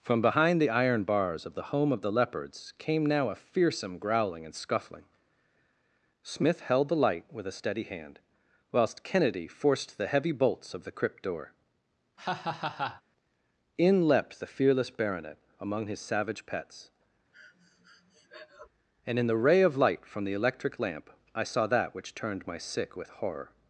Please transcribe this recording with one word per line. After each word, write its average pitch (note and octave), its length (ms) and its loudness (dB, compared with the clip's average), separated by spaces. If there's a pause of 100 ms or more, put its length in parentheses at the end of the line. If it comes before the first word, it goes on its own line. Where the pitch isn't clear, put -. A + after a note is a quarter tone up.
From A#2+ 180 2
behind D#3 400 4
the D3+ 100 4
iron A#2+ 340 2
bars F#2 420 0
of A#2 80 -10
the - 160 -8
home C#3+ 220 2
of A2 100 -2
the G#2 100 -2
leopards F2+ 680 -2
came D#3 260 0
now D3 240 2
a F#2+ 60 -6
fearsome A2 640 -2
growling G2+ 460 0
and D#2 100 -14
scuffling. - 480 -4 (1200)
Smith - 380 0
held C#3 280 2
the E3 80 0
light G#2 340 2
with A2 160 -10
a F#2+ 60 -6
steady G#2+ 320 -4
hand, D#2 340 -12 (540)
whilst A#2 320 0
Kennedy G#2 420 0
forced - 520 0
the G2 100 -2
heavy C#3+ 240 0
bolts B2 420 0
of F2+ 100 -12
the F2+ 80 -10
crypt - 300 -6
door. E2 300 -6 (2250)
In F3 300 6
leapt B2+ 320 2
the - 80 -10
fearless C3 420 2
baronet F2 480 -4 (220)
among G#2 260 -4
his G#2 140 -8
savage G#2 480 -4
pets, - 420 -10 (2250)
and A#2+ 140 0
in A#2+ 80 2
the A2+ 80 2
ray D3+ 260 6
of D#3 160 2
light A#2 260 2
from G#2 200 -8
the G2 80 -2
electric A#2+ 480 -2
lamp E2+ 300 -6 (260)
I A2+ 80 -2
saw A2 240 0
that G#2 260 0
which - 200 -10
turned G2 340 -6
my F2 100 -8
sick - 400 -6
with F2 140 -12
horror. D#2 400 -8 (180)